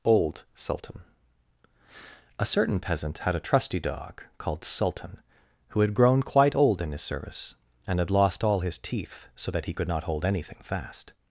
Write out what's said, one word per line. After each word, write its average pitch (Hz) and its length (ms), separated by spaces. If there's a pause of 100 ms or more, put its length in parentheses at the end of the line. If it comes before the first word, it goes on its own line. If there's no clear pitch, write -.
Old 95 420 (100)
Sultan - 460 (1400)
A 107 60
certain 196 340
peasant 78 400
had 87 160
a 82 40
trusty - 400
dog 69 440 (160)
called 78 260
Sultan, 90 540 (500)
who 104 120
had 107 120
grown 123 300
quite 143 320
old 127 260
in 78 100
his 73 120
service, - 500 (320)
and 90 140
had 87 100
lost 98 340
all 104 180
his 90 180
teeth, - 560
so - 160
that 85 140
he 90 80
could 87 140
not 82 180
hold 80 200
anything 92 380
fast. - 500 (160)